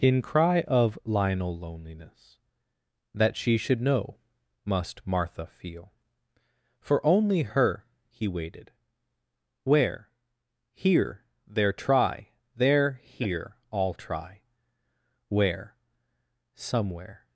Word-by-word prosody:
In 130 -1 +5
cry 170 +3 +4
of 120 -7 +2
lionel 95 -5 0
loneliness 80 -1 -15 0.7
that 110 +1 +2
she 120 -2 +2
should 120 +2 +1
know, 130 -2 0 0.5
must 95 -3 -3
martha 85 -3 -3
feel. 85 +2 -14 0.9
For 145 +1 0
only 190 +1 +4
her 110 -3 +1 0.2
he 110 - -5
waited. 85 -4 -8 0.9
Where? 140 -4 +2 0.6
Here 125 - +1 0.2
there 105 -1 +1
try 130 -3 +1 0.3
there 140 +3 +4
here 105 -5 -6
all 95 -4 -1
try 85 +6 -9 0.9
where. 100 -4 0 0.8
Somewhere. 95 -7 -5
105 Hz, 95 wpm, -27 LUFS, 90-130 Hz, 0.9 s, In